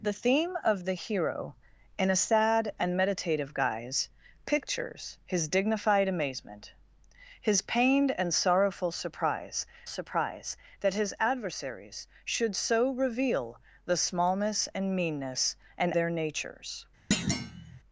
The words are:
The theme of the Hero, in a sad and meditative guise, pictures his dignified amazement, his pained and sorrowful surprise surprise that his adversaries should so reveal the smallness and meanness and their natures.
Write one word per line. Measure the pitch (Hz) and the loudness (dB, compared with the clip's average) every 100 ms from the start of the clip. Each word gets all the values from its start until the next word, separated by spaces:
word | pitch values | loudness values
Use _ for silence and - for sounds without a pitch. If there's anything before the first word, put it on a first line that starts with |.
The | 214 202 | -2 0
theme | 240 277 349 370 | 2 2 2 0
of | - 196 175 | 0 0 -2
the | |
Hero, | 180 - 202 151 85 151 - - - - - | -4 -2 0 0 -2 -8 -10 -20 -20 -18 -2
in | 190 | 2
a | 185 | 2
sad | - 220 220 226 220 - | 4 4 6 2 0 -2
and | 180 180 | -2 2
meditative | 190 190 180 156 139 | 0 0 0 -2 -2
guise, | 147 131 113 120 139 - - - - - | 0 0 -2 -4 -4 -6 -10 -20 -16 -2
pictures | 294 - - - - - - - | -2 0 -6 -6 -8 -14 -16 -4
his | 180 156 | -4 0
dignified | 190 202 214 214 202 190 | 0 2 0 4 4 4
amazement, | 180 143 131 113 104 - - - _ - - - - | 0 -2 -4 -12 -16 -18 -20 -20 _ -20 -20 -20 -4
his | - 202 | 0 0
pained | - 240 254 277 277 | 0 2 4 4 2
and | - 180 | 2 0
sorrowful | 165 185 180 196 - 175 | 2 4 4 4 2 -4
surprise | - 165 - 160 113 95 - - - - | -2 -8 0 0 0 -6 -8 -10 -16 -12
surprise | - 170 170 131 92 - - - - | -10 -4 -2 -2 -4 -10 -12 -16 -2
that | 196 | 0
his | 190 202 - | 0 -2 0
adversaries | 220 262 208 - 139 104 101 - - - | 0 0 -4 -6 -8 -8 -12 -16 -16 -14
should | - - 226 190 | -6 -2 0 0
so | - 226 262 | 2 4 2
reveal | 247 262 226 269 160 117 117 - - | 2 -2 0 0 0 -2 -12 -20 -14
the | - 175 | -2 0
smallness | - 180 175 196 208 208 - | 0 2 2 2 0 -2 -4
and | - 196 185 | -2 0 0
meanness | 170 147 135 131 - - - - | 0 -2 -4 -2 -2 -4 -18 -2
and | 180 | 2
their | 170 170 | 2 2
natures. | 170 156 - - - - - - _ _ - - - - - - - - | 0 -2 -4 -8 -12 -14 -14 -16 _ _ 0 0 -4 -6 -14 -16 -20 -20